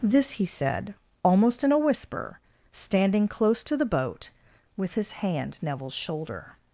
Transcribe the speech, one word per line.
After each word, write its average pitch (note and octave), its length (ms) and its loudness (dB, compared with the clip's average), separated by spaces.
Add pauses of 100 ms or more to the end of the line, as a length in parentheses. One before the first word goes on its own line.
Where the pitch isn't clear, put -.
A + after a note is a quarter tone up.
This B3+ 300 4
he - 140 -2
said, G3 500 -4 (280)
almost G3+ 400 6
in C#4 80 4
a D4 60 4
whisper, - 640 -2 (320)
standing G3 560 2
close A3 360 0
to D4+ 120 -2
the C#4 100 0
boat, C3 440 -4 (480)
with F#3+ 160 -4
his G#3+ 200 -4
hand C#3+ 480 -4
Neville's C#3 320 -6
shoulder. D3+ 640 -8 (180)